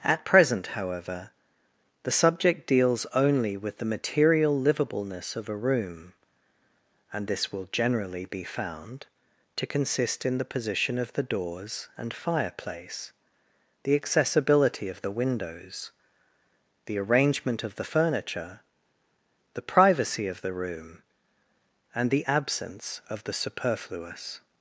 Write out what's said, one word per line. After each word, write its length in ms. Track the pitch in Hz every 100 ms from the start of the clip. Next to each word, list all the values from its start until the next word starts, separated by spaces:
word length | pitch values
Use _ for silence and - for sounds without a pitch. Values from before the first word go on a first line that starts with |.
At 220 | - 160
present, 440 | - 190 147 107 -
however, 640 | 113 95 90 87 90 95 _ _ _ _ _ _ _
the 80 | -
subject 540 | - 165 170 185 160 -
deals 400 | 127 127 120 -
only 440 | 127 139 143 110 98
with 200 | 104 -
the 140 | 110
material 640 | 110 - - 151 160 151 143
livableness 800 | 135 143 131 110 101 92 - 120
of 140 | 107
a 60 | 104
room, 580 | 120 131 95 82 90 _ _ _ _ _ _ _ _ _ _
and 160 | 104 101
this 240 | 98 -
will 160 | 98 92
generally 540 | - 120 120 95 90 92
be 180 | 95
found 640 | 87 - 95 80 90 131 - _ _ _ _ -
to 80 | -
consist 580 | 147 135 - 123 -
in 140 | 131 127
the 80 | 131
position 520 | 127 110 95 - 123
of 140 | 120
the 80 | -
doors 680 | 127 104 87 87 107 - - -
and 160 | 117
fireplace, 1000 | - - 165 98 - - 87 80 - - _ _ _ _ _ _ _
the 120 | - 143
accessibility 920 | - - - 156 135 147 135 - 98
of 140 | 90
the 100 | 101
windows, 800 | 104 131 120 87 85 90 - - _ _ _ _ _ _ _ _ _ -
the 120 | 101
arrangement 640 | 101 123 143 139 131 113
of 140 | 107 -
the 80 |
furniture, 800 | - 156 165 123 - - 85 101 _ _ _ _ _ _ _ _ _
the 80 | -
privacy 680 | - - 190 160 113 - 98
of 120 | 90
the 140 | 95
room 460 | 90 90 82 80 90 _ _ _ _ _ _ _ _ _
and 180 | 117 123
the 140 | 139 -
absence 760 | 143 135 - 90 98 - - _
of 140 | 110
the 100 | -
superfluous. 1080 | - 104 - 127 107 - 90 85 - - - _ _